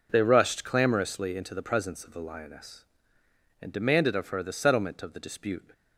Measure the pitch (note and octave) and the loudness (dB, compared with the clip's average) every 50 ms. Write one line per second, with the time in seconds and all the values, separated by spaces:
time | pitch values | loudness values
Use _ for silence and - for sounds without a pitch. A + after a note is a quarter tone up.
0 | _ _ - A2+ G#2+ A2 B2 A#2+ G#2 - - - - - - B2+ B2+ B2+ A#2 G2+ | _ _ 4 4 6 8 8 6 6 4 -2 -8 -8 0 2 2 4 4 4 2
1 | F#2 - - - G2 F#2 F2+ F#2+ F#2 - - F#2 F2 - A#2 A2 F#2+ F#2+ E2 - | 0 -2 -4 -6 -6 -4 -4 -6 -8 -6 -8 -10 -4 -2 -2 -2 -2 -4 -10 -12
2 | - E2 - E2+ E2 D#2+ D#2+ E2 D#2 D2 D2 C#2 - - - - _ _ _ _ | -16 -14 -12 -12 -10 -10 -10 -12 -14 -16 -18 -18 -18 -20 -20 -20 _ _ _ _
3 | _ _ _ _ _ _ _ _ _ _ _ _ - - - G2+ G#2+ B2+ D3 E3 | _ _ _ _ _ _ _ _ _ _ _ _ -16 -8 -6 -2 0 2 2 4
4 | D#3+ B2+ G2+ G2 F2 - - F#2+ F2 F#2 F2+ - - C#3+ C3 A#2 G2+ F2 D#2+ - | 2 2 0 -2 -4 -4 -6 -6 -6 -6 -8 2 4 4 4 4 0 -2 -6 -10
5 | - E2+ D#2 - - - - - - G#2 F2+ D#2+ - _ - _ _ _ _ | -14 -12 -12 -12 -12 -12 -14 -8 -6 -6 -6 -6 -10 _ -20 _ _ _ _